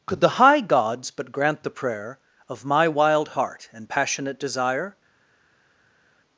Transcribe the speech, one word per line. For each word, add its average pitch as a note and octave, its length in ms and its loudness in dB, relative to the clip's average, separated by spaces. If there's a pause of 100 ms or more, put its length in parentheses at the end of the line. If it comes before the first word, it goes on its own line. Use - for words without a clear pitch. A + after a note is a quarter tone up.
could F#3 160 -2
the E3 140 4
high C#4 260 6
gods B2 500 0
but C3 200 -10
grant C#3+ 300 -2
the - 80 -6
prayer A#2+ 480 -8 (320)
Of B2+ 160 -12
my D3 220 2
wild D3+ 500 2
heart, - 340 -6
and A2+ 160 -16
passionate C#3 540 -4
desire! C3 560 -4 (1400)